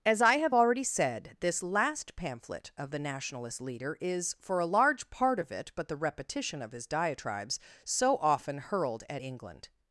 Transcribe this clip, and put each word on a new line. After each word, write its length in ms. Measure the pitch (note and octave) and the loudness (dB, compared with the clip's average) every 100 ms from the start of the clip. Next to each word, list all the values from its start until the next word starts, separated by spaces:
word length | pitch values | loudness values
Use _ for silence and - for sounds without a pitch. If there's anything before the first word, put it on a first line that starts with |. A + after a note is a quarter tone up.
As 160 | A3 A3 | 2 6
I 180 | A#3 C#4+ | 6 6
have 180 | D#4 | 4
already 320 | B3 A#3 B3 C4 | 6 6 4 0
said, 500 | - C#3 D#3+ - - | 0 0 0 -10 -2
this 200 | F3 F3 | -2 0
last 540 | F3+ G3+ C4 D4+ - - | 0 2 2 -2 -10 -8
pamphlet 560 | E3+ A#2+ - F2 - - | -8 -8 -10 -10 -10 -10
of 140 | C#3 | -6
the 80 | D3 | -4
Nationalist 600 | D3 C#3 - C3 A#2+ - | -4 -6 -8 -8 -8 -8
leader 380 | C3 A#2 C3+ D#3 | -8 -6 -6 -4
is, 340 | F3+ F3+ F3 - | -2 -2 -4 -8
for 200 | - F3+ | -2 0
a 60 | E3+ | 2
large 440 | G3+ C#4 C#4+ - | 4 4 2 -8
part 300 | - C4 A#3+ | 0 2 2
of 120 | E3 | -2
it, 220 | F#2+ - - | -6 -8 -8
but 140 | D#3+ | -6
the 80 | D3 | -2
repetition 640 | D3+ - C3+ C#4+ B3+ D3+ | -4 -4 -8 -6 -6 -6
of 100 | A2+ | -10
his 160 | A#2+ - | -10 -4
diatribes 720 | D3+ E3+ C3+ A#2+ G2+ G#2 - - - | -2 0 -2 -4 -6 -6 -8 -10 -18
so 320 | - - B3+ C#4 | -6 2 4 4
often 440 | D3+ C#3+ - C#3 | 4 2 0 -8
hurled 440 | - G3 C#3+ A2+ - | -4 0 0 -2 -6
at 120 | C#3 | -8
England. 500 | C3 B2+ G2+ D2 - _ _ | -8 -10 -12 -16 -20 _ _